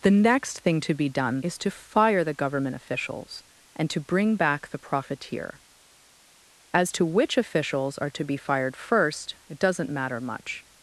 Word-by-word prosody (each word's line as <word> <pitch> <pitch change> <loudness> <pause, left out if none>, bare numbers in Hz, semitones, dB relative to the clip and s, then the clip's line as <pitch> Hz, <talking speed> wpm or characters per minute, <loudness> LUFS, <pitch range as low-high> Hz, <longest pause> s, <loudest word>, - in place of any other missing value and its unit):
The 195 - +6
next 235 +6 +5
thing 170 -4 +3
to 155 +3 0
be 145 -1 0
done, 130 -1 -1
is 175 +2 -4
to 200 - -2
"fire" 215 -2 +3
the 155 -2 -2
government 140 -2 -2
officials - - -6 0.3
and 155 0 -1
to 175 - -2
bring 195 +8 +2
back 145 -5 +2
the - - -9
profiteer. 140 -1 -6 1.1
As 180 0 +4
to 180 - +3
which 225 - +2
officials 145 - 0
are 145 - -3
to 160 - -5
be 140 -1 -3
fired 135 -2 -1
first 190 -10 +1
it 155 -3 -14
doesn't 185 -2 +1
matter 130 -4 -4
much. 125 -3 -7
155 Hz, 170 wpm, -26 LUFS, 140-185 Hz, 1.1 s, The